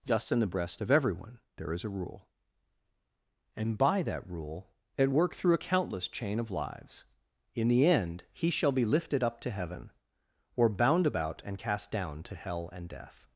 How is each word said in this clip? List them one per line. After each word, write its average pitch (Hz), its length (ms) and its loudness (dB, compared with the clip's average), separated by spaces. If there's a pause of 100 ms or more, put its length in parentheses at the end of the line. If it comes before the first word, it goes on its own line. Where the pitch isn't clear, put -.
Thus 113 260 0
in 127 80 4
the 110 80 2
breast 87 340 -2
of 104 100 0
everyone 117 480 0 (180)
there 80 160 -4
is 87 100 -4
a 107 60 -4
rule - 420 -8 (1200)
and 110 220 -2
by 175 260 4
that 95 240 -4
rule, 82 440 -8 (260)
at 135 120 4
work 160 260 2
through 175 200 4
a 170 40 6
countless 160 520 -2
chain 107 300 -4
of 113 120 -4
lives, 73 560 -6 (480)
in 113 140 2
the 123 180 6
end 90 460 2
he - 180 0
shall 147 220 2
be 131 120 4
lifted 123 400 2
up 117 160 -2
to 131 100 -4
Heaven, 87 400 -6 (680)
or 117 120 6
bound 127 380 4
about 82 380 -2
and 101 140 -6
cast 104 340 -4
down 85 340 -4
to - 100 -8
Hell 87 380 -6
and 87 160 -8
death." - 360 -14 (100)